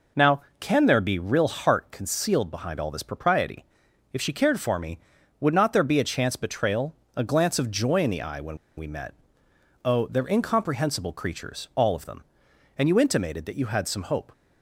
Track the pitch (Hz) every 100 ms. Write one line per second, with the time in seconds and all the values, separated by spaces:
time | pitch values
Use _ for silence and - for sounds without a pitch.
0 | _ - 143 139 _ _ - 262 285 120
1 | 95 92 90 147 151 - - 107 _ -
2 | 95 - - 175 90 78 90 76 76 73
3 | - 104 175 180 90 - _ _ _ _
4 | _ 131 - - 294 262 - 90 80 87
5 | _ _ _ _ 147 170 220 214 139 147
6 | 117 - 123 - 110 - 107 107 147 -
7 | _ - 110 147 170 - 120 98 120 185
8 | 143 85 76 71 76 78 _ - 78 73
9 | 67 _ _ _ _ _ _ _ 127 123
10 | 113 123 131 208 226 226 214 127 151 120
11 | 87 - 92 82 - - - - 110 82
12 | - 50 - _ _ _ _ - 147 196
13 | 277 131 85 76 82 120 120 110 95 104
14 | - 151 - _ _ _